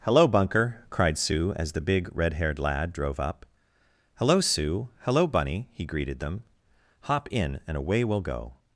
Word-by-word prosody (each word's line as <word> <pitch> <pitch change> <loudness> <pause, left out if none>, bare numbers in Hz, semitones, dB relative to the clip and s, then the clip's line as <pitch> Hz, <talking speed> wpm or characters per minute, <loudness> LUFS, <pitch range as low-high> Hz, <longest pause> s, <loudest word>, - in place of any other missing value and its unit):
"Hello, 165 +2 +8
Bunker!" 115 +2 +2
cried 80 -5 +2
Sue, 85 +5 +1
as 80 -2 -4
the 80 - -3
big, 95 +3 +1
red 85 -1 0
haired 75 -2 -1
lad 75 +3 -2
drove 70 -5 -4
up. - - -5 0.7
"Hello, 180 +4 +5
Sue! 95 - +1
Hello, 150 +8 +4
Bunny!" 95 - -1
he 90 - -7
greeted 70 -4 -5
them. 90 +10 -7 0.6
"Hop - - -1
in 70 -1 -2
and 80 -2 -4
away 100 - +1
we'll 105 -3 0
go!" 65 -6 -7
85 Hz, 170 wpm, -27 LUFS, 75-105 Hz, 0.7 s, Hello